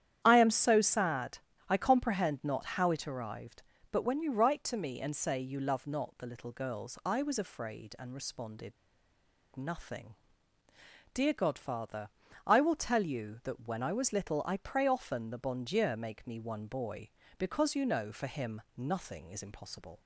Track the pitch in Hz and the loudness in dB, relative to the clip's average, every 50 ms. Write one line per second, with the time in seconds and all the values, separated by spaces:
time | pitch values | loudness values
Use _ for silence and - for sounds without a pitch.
0 | _ _ _ _ _ 226 240 240 226 226 220 - - 254 226 214 208 - - 226 | _ _ _ _ _ 10 10 10 10 8 6 2 4 6 6 6 6 4 2 2
1 | 190 170 147 131 123 - - - _ _ _ _ _ - 190 196 - - 262 254 | 0 0 0 -2 -4 -6 -10 -16 _ _ _ _ _ 0 0 2 6 6 6 6
2 | - 233 202 180 190 156 147 131 - 147 139 - - - - - 185 175 165 151 | 6 2 2 2 2 0 0 0 -2 -2 -2 -2 -2 -6 -2 2 2 2 2 0
3 | - 156 135 127 120 107 110 117 117 117 - - - _ _ _ - _ - - | -2 -6 -6 -6 -6 -6 -8 -8 -10 -14 -16 -20 -20 _ _ _ -12 _ -2 0
4 | - 233 269 294 330 311 247 208 220 262 294 - _ - 254 220 175 135 123 - | 0 2 0 0 -2 0 4 6 6 6 6 2 _ -4 -4 -2 -4 -4 -4 -4
5 | - 147 151 - - 156 139 131 131 131 135 139 135 139 135 127 - 147 147 147 | -4 -4 -4 -2 -2 -2 -2 -2 -2 -4 -4 -2 0 0 0 0 -2 -4 -4 -4
6 | 127 - _ - 127 120 120 - - 120 117 - 135 131 117 104 104 110 - - | -4 -6 _ -12 -10 -10 -10 -10 -10 -12 -6 -4 -4 -4 -4 -6 -6 -10 -12 -8
7 | _ 180 208 254 285 294 269 247 185 - - - 117 110 110 113 113 107 - - | _ -2 -2 -2 -2 -2 -2 -2 -4 -6 -8 -8 -8 -8 -8 -10 -14 -14 -14 -12
8 | 131 123 127 139 - - - - 120 110 107 110 113 104 - _ _ _ _ _ | -12 -10 -10 -8 -10 -10 -8 -8 -10 -10 -10 -10 -12 -12 -14 _ _ _ _ _
9 | _ _ _ _ _ _ _ _ _ _ - 127 135 156 170 - - - 113 113 | _ _ _ _ _ _ _ _ _ _ -12 -8 -8 -8 -8 -8 -10 -10 -12 -12
10 | 107 107 117 _ _ _ _ _ _ _ _ _ _ _ _ - - - - - | -12 -16 -20 _ _ _ _ _ _ _ _ _ _ _ _ -20 -20 -20 -20 -20
11 | _ - _ - 269 302 294 - 196 160 135 - - - 123 113 113 - - 107 | _ -8 _ 2 2 2 2 2 2 0 0 -2 -6 -4 -4 -4 -4 -6 -8 -8
12 | 104 - _ _ _ _ - - _ - 208 247 294 330 320 - - - 240 226 | -8 -10 _ _ _ _ -20 -12 _ 6 6 6 8 4 2 0 0 0 2 2
13 | 202 160 135 117 107 104 107 117 _ 135 120 - 113 117 113 113 123 143 190 240 | 2 2 -2 -2 -4 -6 -10 -8 _ -6 -6 -6 -6 -4 -4 -2 -2 -2 -2 -2
14 | 269 - - 202 - - 160 147 - - 190 196 _ - - 269 277 269 262 247 | -2 0 -2 -2 -2 0 -2 -2 0 -2 -4 -4 _ -2 0 2 2 2 2 0
15 | - - 135 120 113 113 120 117 - 135 127 127 123 117 170 220 220 151 117 110 | 0 -6 -4 -4 -4 -6 -8 -4 -4 -4 -4 -2 -4 0 2 2 2 2 0 -2
16 | 113 110 107 - - 123 117 113 110 117 110 107 107 107 - 135 123 107 98 - | -4 -8 -8 -10 -10 -10 -8 -6 -6 -6 -6 -6 -6 -6 -4 -4 -4 -4 -6 -8
17 | 98 - _ _ _ - - _ 185 180 - - 302 294 - 277 277 247 170 120 | -12 -16 _ _ _ -20 -6 _ -4 -2 2 2 2 2 2 0 0 2 0 0
18 | 107 107 110 - 143 131 - 139 127 113 110 107 - _ _ - 127 143 185 180 | -2 -4 -6 -6 -8 -6 -4 -4 -4 -4 -4 -8 -12 _ _ -6 -4 -2 -2 -4
19 | - - 101 80 82 82 95 - 104 101 104 - - - - - - 90 82 - | -4 -10 -12 -12 -12 -12 -12 -10 -10 -12 -14 -14 -14 -14 -14 -14 -14 -16 -16 -16
20 | _ | _